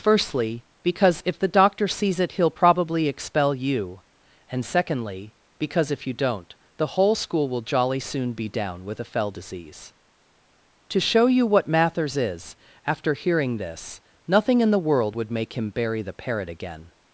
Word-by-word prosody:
Firstly, 125 - +2 0.2
because 175 -1 +3
if 180 -2 -1
the 190 -1 -1
Doctor 200 +1 +6
sees 190 -1 -1
it 180 - +1
he'll 170 -4 +1
probably 170 -3 +4
expel 140 0 0
you; 125 -9 -3 0.5
and 125 -1 -4
secondly, 115 - -3 0.2
because 155 0 -1
if 135 -1 -5
you 130 - -3
don't, 120 -8 -3 0.2
the 155 +3 -2
whole 200 +4 +4
school 160 -9 -1
will 125 -2 -4
jolly 130 +2 0
soon 125 -1 -4
be 110 -1 -6
down 95 -4 -6
with 105 +3 -8
a - - -6
fell 105 -3 -3
disease." 90 -4 -14 0.9
To 195 - +1
show 225 +5 +5
you 250 -1 +4
what 205 -2 +4
Mathers 160 -2 +1
is, 90 -11 -4 0.3
after 150 0 -1
hearing 145 -7 0
this, 85 -5 -10 0.3
nothing 215 +7 +4
in 225 - +4
the 200 -5 +2
world 125 -8 +2
would 115 0 -6
make 115 -1 -4
him 110 -4 -4
bury 115 -1 -2
the 95 -2 -9
parrot 105 -8 -5
again. 85 0 -12
135 Hz, 170 wpm, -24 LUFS, 110-175 Hz, 0.9 s, Doctor